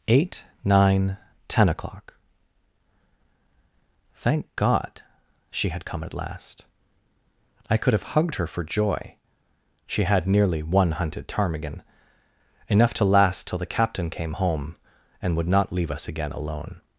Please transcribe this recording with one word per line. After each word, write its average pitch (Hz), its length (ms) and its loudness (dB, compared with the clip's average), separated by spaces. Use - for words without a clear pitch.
Eight, 143 360 2
nine, 98 540 4
ten 104 220 4
o'clock - 420 -8
thank 143 240 0
God! - 460 0
She - 200 -4
had 82 140 -6
come 80 200 -8
at 80 100 -10
last. - 520 -10
I 110 60 4
could 120 160 2
have - 200 -4
hugged 160 220 2
her 85 100 -2
for - 180 -6
joy. - 520 -2
She - 160 -2
had 90 240 2
nearly 95 340 2
one 85 300 2
hunted 78 360 -4
ptarmigan, 80 540 -4
enough 110 280 4
to 104 100 2
last 98 420 4
till 87 100 -4
the 87 80 -4
captain 92 440 -2
came 82 240 -6
home, 78 420 -2
and 87 160 0
would 82 100 0
not 98 240 2
leave 87 180 -2
us 73 160 -6
again 78 260 -6
alone. 76 500 -8